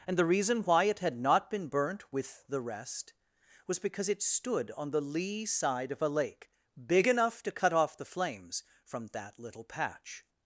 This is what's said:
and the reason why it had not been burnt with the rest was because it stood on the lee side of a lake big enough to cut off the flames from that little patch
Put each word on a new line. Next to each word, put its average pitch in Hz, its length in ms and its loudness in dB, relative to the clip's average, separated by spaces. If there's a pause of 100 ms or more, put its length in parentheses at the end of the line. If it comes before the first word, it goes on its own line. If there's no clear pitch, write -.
and 185 100 0
the 175 80 6
reason 202 380 2
why 175 220 6
it 208 140 0
had 156 180 -2
not 139 320 4
been 196 180 -4
burnt 143 440 -2
with - 360 -6
the 135 140 -4
rest 117 520 -8 (540)
was 180 120 -2
because 196 300 -4
it 202 140 -2
stood 175 520 0
on 147 160 -6
the 151 100 2
lee 185 440 -4
side 131 460 0
of 135 100 -4
a 156 80 2
lake 147 400 -2 (380)
big 180 200 4
enough 233 360 2
to 214 80 -4
cut 175 220 4
off 160 240 4
the 139 80 -10
flames 110 580 -6 (200)
from 117 240 -8
that 104 320 -12
little 113 240 -12
patch - 600 -8 (200)